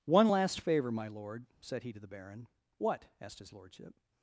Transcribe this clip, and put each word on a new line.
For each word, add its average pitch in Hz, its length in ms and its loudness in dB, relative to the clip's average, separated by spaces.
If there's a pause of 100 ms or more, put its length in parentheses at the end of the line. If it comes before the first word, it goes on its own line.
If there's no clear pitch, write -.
"One 208 220 8
last 190 340 2
favor, 143 320 2
my 110 160 -4
Lord!" 107 380 -10 (140)
said 127 220 -8
he 120 80 -8
to 104 80 -14
the 101 80 -16
baron. 101 400 -14 (300)
"What?" 208 300 -4 (120)
asked - 200 -14
his 98 140 -18
Lordship. 92 440 -20 (260)